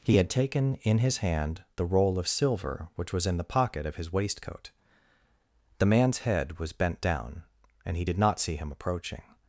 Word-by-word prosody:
He 115 - +5
had 95 -2 +5
taken 135 +1 +1
in 110 -1 +3
his 130 +3 +3
hand 80 -2 -2
the 90 - -1
roll 95 +1 +3
of 90 -1 -3
silver 110 - +1
which 85 +1 -7
was 90 +1 +1
in 90 -2 0
the 85 - -3
pocket 115 - 0
of 75 0 -6
his 85 -1 -8
waistcoat. 100 +2 -4 1.1
The - - +3
man's 120 +5 +5
head 80 +2 -2
was 80 0 -5
bent 90 -2 -2
down, 85 -3 -3 0.4
and 85 - -4
he 90 - -3
did 90 +1 -2
not 105 0 +4
see 85 - +1
him 75 -1 -8
approaching. 90 +4 -6
90 Hz, 195 wpm, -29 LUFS, 85-110 Hz, 1.1 s, He